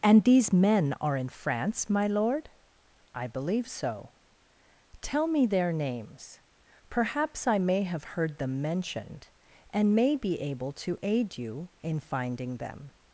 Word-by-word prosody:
"And 215 +1 +10
these 250 -2 +7
men 190 -4 +5
are 150 -2 0
in 130 -1 -3
France, 205 - -2
my 205 0 +2
lord?" 220 +9 0 0.6
"I 125 0 -5
believe 175 - -2
so." 255 - -6 0.9
"Tell 305 +3 0
me 300 -6 +4
their 185 -5 +1
names; 130 -8 -6 0.5
perhaps 290 +6 -1
I 225 -4 +4
may 185 +1 +2
have 170 -5 -5
heard 160 -3 -3
them 135 0 -3
mentioned 170 +5 -5 0.4
and 210 0 +3
may 255 +7 +5
be 200 - -3
able 140 -1 -5
to 175 +3 -5
aid 210 - 0
you 130 +9 -8
in 160 -1 -3
finding 125 -2 -5
them." 140 +2 -11
180 Hz, 145 wpm, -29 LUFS, 140-220 Hz, 0.9 s, And